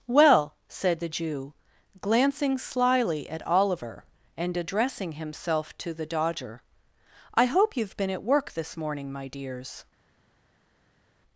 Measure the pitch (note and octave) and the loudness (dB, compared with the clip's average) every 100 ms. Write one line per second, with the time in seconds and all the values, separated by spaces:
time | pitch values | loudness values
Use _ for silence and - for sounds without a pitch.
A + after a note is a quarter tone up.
0 | - B3+ D#4 F#3+ D3 _ _ - F#3 E3 | 4 8 8 8 4 _ _ -2 0 0
1 | E3 D3+ E3 C#3+ C3+ _ _ _ _ - | -4 -4 -4 -4 -6 _ _ _ _ -10
2 | G3 A3+ C#4 - C#4 C4 - B3+ B3 B3+ | 0 2 2 2 -2 -2 -4 0 2 4
3 | A3+ D#3 - D#3+ - F3+ G3+ F3+ A#2+ G2 | 2 -2 -4 -8 2 4 4 0 -4 -12
4 | - _ _ - F3 F3 E3+ G3 B3 - | -18 _ _ -6 -2 -2 -2 -2 -2 -4
5 | F3+ D3+ D#3 D3+ - D#3 D#3 - E3+ D#3+ | -8 -6 -10 -8 -2 -2 -2 -10 -8 -6
6 | D#3 D#3+ E3 E3+ A#2+ A#2 _ _ _ _ | -4 0 0 -2 -10 -14 _ _ _ _
7 | _ - - - B3 D#4 G#4+ B3+ G#3 - | _ -20 -4 0 4 4 2 0 -4 -4
8 | F#3+ F#3+ G#3+ C#4+ C#4+ - D#3 - D#3 D3 | -4 -2 2 0 0 -8 -8 -6 -4 -4
9 | C#3 C#3 C3+ C#3 C3+ B2+ B2+ - - _ | -6 -8 -8 -8 -8 -8 -10 -16 -18 _
10 | _ _ _ _ _ _ _ _ _ _ | _ _ _ _ _ _ _ _ _ _
11 | _ _ _ | _ _ _